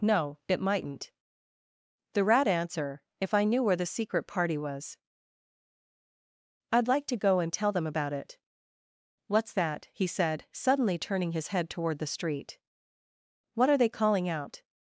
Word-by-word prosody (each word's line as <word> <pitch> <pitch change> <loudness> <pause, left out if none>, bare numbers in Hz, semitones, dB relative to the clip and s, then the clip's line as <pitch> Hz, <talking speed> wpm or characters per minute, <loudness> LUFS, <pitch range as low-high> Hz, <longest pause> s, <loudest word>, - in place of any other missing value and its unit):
"No, 170 -9 +2
it 185 - +2
mightn't," 190 -8 -2 1.0
The 200 - +3
Rat 230 +6 +5
answer. 170 -6 -1 0.2
"If 190 +2 -3
I 205 0 +5
knew 235 +5 +3
where 200 -5 +4
the 180 0 -2
Secret 220 +5 -2
Party 175 -5 -1
was, 145 -1 -7 1.7
I'd 235 +1 +4
like 275 +3 +2
to 250 - -1
go 195 -3 +3
and 165 -1 -1
tell 205 +3 +1
them 175 -4 -1
about 150 -2 -2
it. 140 -1 -8 0.9
What's 215 +1 +1
that!" 160 -6 -1
he 190 -3 -1
said, 165 -3 -1
suddenly 260 -9 +2
turning 180 0 -2
his 160 -2 -3
head 175 -4 -1
toward 165 -3 -3
the 155 - -3
street. 150 -1 -4 1.0
"What 250 +4 +4
are 285 - +6
they 240 -3 +4
calling 210 -5 +2
out?" 155 -4 -5
180 Hz, 160 wpm, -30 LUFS, 160-215 Hz, 1.7 s, are